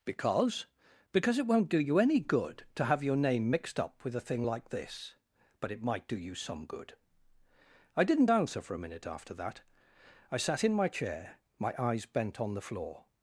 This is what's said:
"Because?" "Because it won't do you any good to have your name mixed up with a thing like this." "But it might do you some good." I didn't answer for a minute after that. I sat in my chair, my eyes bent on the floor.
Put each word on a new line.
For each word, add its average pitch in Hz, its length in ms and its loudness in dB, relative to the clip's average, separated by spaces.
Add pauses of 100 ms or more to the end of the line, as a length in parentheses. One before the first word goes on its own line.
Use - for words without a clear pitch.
"Because?" 127 600 2 (460)
"Because 233 260 2
it 277 80 0
won't 226 240 4
do 165 100 4
you 147 200 4
any 269 200 4
good - 460 -2 (100)
to 143 100 2
have 143 180 2
your 139 120 2
name 127 360 2
mixed - 300 -2
up - 240 -6
with 123 120 -6
a 117 60 -2
thing 120 240 -4
like 117 260 -4
this." - 460 -10 (440)
"But 101 120 -4
it 110 100 -8
might 110 260 -4
do 113 100 -4
you 90 180 -8
some 78 300 -10
good." - 300 -12 (1000)
I 170 80 4
didn't 262 280 6
answer 220 320 2
for - 140 -8
a 87 40 -6
minute 85 280 -10
after 85 280 -8
that. 90 280 -8 (680)
I 127 60 -2
sat 151 260 0
in 220 100 4
my 196 140 2
chair, 87 500 -6 (200)
my 107 200 -2
eyes 117 280 0
bent 110 340 -4
on 104 140 -2
the 98 80 -4
floor. 80 420 -8 (180)